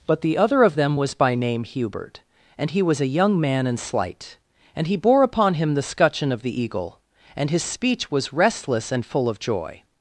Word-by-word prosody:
But 160 -1 +1
the 160 -1 0
other 245 +6 +5
of 205 -9 +5
them 145 -1 +1
was 140 -1 -1
by 125 -2 +2
name 120 -1 -2
Hubert, 115 -1 -8 0.4
and 145 +2 -3
he 195 +4 +1
was 160 -6 +1
a 140 - +1
young 185 +7 +2
man 135 -4 0
and 120 -2 -2
slight; - - -6 0.4
and 160 0 -3
he 200 - 0
bore 245 +8 +5
upon 215 -7 +3
him 155 -1 0
the 140 - 0
scutcheon 155 -1 +1
of 120 -4 -4
the 125 0 -4
Eagle, 100 -7 -6 0.3
and 145 +2 -2
his 170 -2 +1
speech 245 -6 -2
was 135 -2 -2
restless 140 - 0
and 125 -3 -2
full 130 -2 -1
of 110 - -5
joy. - - -5
145 Hz, 215 wpm, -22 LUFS, 125-180 Hz, 0.4 s, other